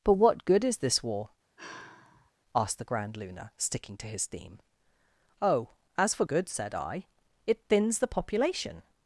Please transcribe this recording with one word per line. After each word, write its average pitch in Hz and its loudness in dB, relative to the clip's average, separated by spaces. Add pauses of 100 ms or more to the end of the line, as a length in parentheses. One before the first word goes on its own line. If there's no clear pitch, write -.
"'But 208 6
what 208 6
good 196 6
is 254 0
this - 0
war?' 107 -6 (1300)
asked 110 0
the 117 -10
Grand 110 -4
Lunar, 95 -12
sticking - -6
to - -12
his 110 -6
theme. 85 -14 (840)
"'Oh! 143 2 (280)
as 196 2
for 214 0
good!' 175 0
said 104 -8
I; 87 -6 (420)
'it 220 0
thins 214 4
the - 0
population! 214 -2 (220)